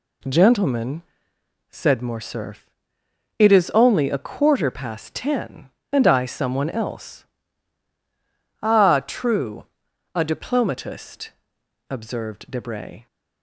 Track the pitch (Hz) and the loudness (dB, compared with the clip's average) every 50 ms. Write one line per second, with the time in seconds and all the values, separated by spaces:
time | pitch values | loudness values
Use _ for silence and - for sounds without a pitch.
0 | _ _ _ _ _ 135 127 156 185 226 247 208 202 143 120 117 113 123 143 165 | _ _ _ _ _ 0 4 6 6 6 6 4 2 0 -2 -2 -4 -6 -8 -8
1 | _ _ _ _ _ _ _ _ _ _ _ _ _ _ - - - 160 135 117 | _ _ _ _ _ _ _ _ _ _ _ _ _ _ -16 -2 2 2 2 2
2 | 123 120 117 113 - - - 117 107 107 104 _ _ _ _ _ _ _ _ _ | -2 -6 -6 -6 -8 -8 -8 -8 -8 -8 -10 _ _ _ _ _ _ _ _ _
3 | _ _ _ _ _ _ _ _ 214 202 196 185 170 - - 220 240 254 220 170 | _ _ _ _ _ _ _ _ 6 8 8 6 4 4 4 4 4 6 4 2
4 | 143 139 - 139 _ - - - 285 302 294 214 180 127 - - 135 120 110 113 | 0 0 -2 -4 _ -10 -2 2 2 2 2 2 0 -4 -4 -4 -10 -8 -10 -10
5 | - - _ - - 277 302 208 113 - - - 135 131 _ _ _ _ - 285 | -14 -14 _ -6 -4 -2 -2 -2 -4 -8 -14 -18 -20 -20 _ _ _ _ 0 4
6 | 240 180 139 127 127 123 - - 143 127 127 135 143 156 - 226 202 110 - - | 4 6 4 4 0 -4 -4 -4 -4 -2 0 -2 -2 -2 -4 -4 -4 -6 -8 -10
7 | - - - - _ _ _ _ _ _ _ _ _ _ _ _ _ _ _ _ | -14 -18 -18 -20 _ _ _ _ _ _ _ _ _ _ _ _ _ _ _ _
8 | _ _ _ _ _ _ _ _ _ _ _ _ - 220 226 220 208 185 151 139 | _ _ _ _ _ _ _ _ _ _ _ _ -2 0 4 4 6 6 4 2
9 | 131 - - - - 240 226 180 131 107 104 104 - _ _ _ _ _ _ _ | 0 -6 -12 -4 -2 -2 0 0 -2 -4 -8 -12 -16 _ _ _ _ _ _ _
10 | _ _ _ 175 160 143 160 - - - 247 247 240 180 131 - - 107 85 - | _ _ _ -4 -2 -2 -4 -6 -4 -2 0 0 0 0 -2 -4 -8 -10 -10 -10
11 | - - - _ - - _ _ _ _ _ _ _ _ _ _ _ _ 135 120 | -14 -16 -14 _ -16 -16 _ _ _ _ _ _ _ _ _ _ _ _ -8 -8
12 | 113 - - 117 113 110 104 _ - - - 123 113 120 113 104 107 95 - 107 | -8 -6 -6 -4 -4 -6 -8 _ -12 -8 -8 -8 -6 -6 -8 -8 -8 -12 -14 -16
13 | _ _ _ _ _ _ _ _ | _ _ _ _ _ _ _ _